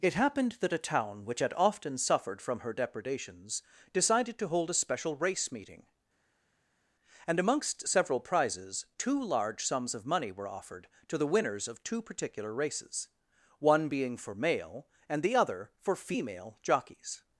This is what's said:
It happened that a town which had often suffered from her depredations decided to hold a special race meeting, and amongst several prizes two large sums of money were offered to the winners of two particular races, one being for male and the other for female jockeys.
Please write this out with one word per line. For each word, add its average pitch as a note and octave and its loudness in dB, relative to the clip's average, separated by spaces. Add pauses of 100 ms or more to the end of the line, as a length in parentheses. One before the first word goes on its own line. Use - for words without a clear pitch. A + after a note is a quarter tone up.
It F3+ 4
happened B3+ 2
that F3+ 2
a D#3+ -2
town G#2 -2
which A#2+ -2
had C3 2
often E3 2
suffered A2+ 0
from B2 -4
her A#2 -6
depredations G#2+ -6 (300)
decided A3+ 2
to G3+ -2
hold E3 2
a F3 2
special C#3+ -2
race F3 0
meeting, G2 -12 (1400)
and E3+ 2
amongst A#3+ 0
several D#3+ 4
prizes F#2+ -2 (140)
two C#4 0
large A2+ 0
sums B2+ -2
of G#2+ -10
money C#3+ 0
were G2 -6
offered F#2 -12 (200)
to D#3+ -2
the C#3+ 4
winners C#3 0
of A#2 -12
two A3+ -6
particular A2 -6
races, - -4 (500)
one D3+ 6
being C3 -2
for G#2+ -10
male A2+ -2 (240)
and D3+ 0
the A3+ 2
other G#2+ 2
for F#3+ 0
female A2 -6
jockeys. - 0 (160)